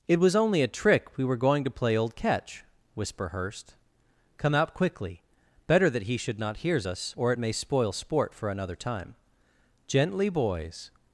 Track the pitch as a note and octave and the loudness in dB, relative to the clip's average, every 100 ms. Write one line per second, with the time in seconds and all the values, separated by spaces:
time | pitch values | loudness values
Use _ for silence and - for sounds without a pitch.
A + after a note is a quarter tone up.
0 | - F3 F#3 G3+ A3 F#3 B2+ - G#3 D3+ | 2 4 6 4 4 2 2 2 4 4
1 | - - B2+ B2 C3 D3 C3+ - A#2+ A2 | 2 -4 -2 2 2 2 -2 -2 0 2
2 | A2+ - A3+ A2 - - _ _ _ - | 0 -2 -2 -2 -4 -20 _ _ _ -8
3 | G2+ - F#2 F#2 F#2 - - _ _ _ | -8 -6 -8 -4 -6 -8 -20 _ _ _
4 | _ _ _ - D3 D3 D#3+ - F#3 - | _ _ _ -4 0 2 0 -2 -2 -2
5 | F2+ F2 _ _ _ _ - F3 F#3 A#2+ | -10 -10 _ _ _ _ 2 4 4 0
6 | G2 B2 - G#2+ G#2+ G#2+ E3 D#3 F#2+ F2+ | -2 -4 -4 -4 -4 -4 -2 -2 -2 -8
7 | - - A#2+ A#2+ A2+ G#2+ - C#3 A2 - | -10 -2 -2 0 -2 -4 -2 0 0 -2
8 | - D3+ A#2 - G#2+ G2 F#2 E2+ B2 A2 | -2 -2 -2 -4 -6 -4 -6 -6 -6 -8
9 | E2+ - _ _ _ _ _ _ - C3+ | -10 -18 _ _ _ _ _ _ 0 2
10 | D#3+ G3 G3+ E3+ A2+ F2 D#2+ - - _ | 2 0 -2 0 -2 -2 -8 -12 -20 _
11 | _ | _